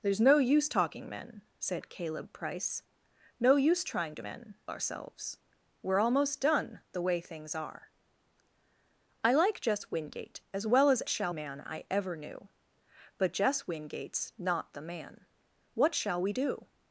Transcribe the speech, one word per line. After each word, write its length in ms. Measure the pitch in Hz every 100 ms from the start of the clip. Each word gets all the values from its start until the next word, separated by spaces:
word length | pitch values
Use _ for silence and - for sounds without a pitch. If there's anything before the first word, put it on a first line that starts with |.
"There's 180 | 202 196
no 200 | 240 294
use 280 | 247 302 -
talking, 400 | 208 160 - -
men," 360 | 104 - 208 _ _
said 300 | - 170 -
Caleb 440 | - 165 156 147
Price, 500 | - 156 151 - - _ _ _ _ - _
"no 160 | 247
use 280 | 285 285 349
trying 320 | - 202 160
to 80 | 156
men 360 | - - - - -
ourselves. 720 | - - - - - - - _ _ _ _
We're 160 | 185 190
almost 420 | 233 254 285 -
done, 400 | 285 277 160 - _
the 80 | 180
way 200 | 180 175
things 340 | - 160 156
are. 360 | 160 156 - - _ _ _ _ _ _ _ _ _ _ _ _ _
I 100 | 233
like 280 | 269 392 -
Jess 300 | 240 208 -
Wingate 500 | 170 151 - - - _
as 120 | 196
well 240 | 214 254 285
as 140 | 254 -
shall 260 | - 185
man 320 | 160 147 139
I 240 | - 160 -
ever 260 | 202 185 160
knew, 320 | 143 - - _ _ _ _ - - _
but 140 | 185
Jess 340 | - 214 277 -
Wingate's 680 | 160 151 143 135 - - -
not 340 | 208 170 -
the 80 | 147
man. 460 | 160 175 - - _ _ _ _ _
What 200 | - 311
shall 260 | - 214 180
we 120 | 190
do?" 340 | 202 277 190 - _ _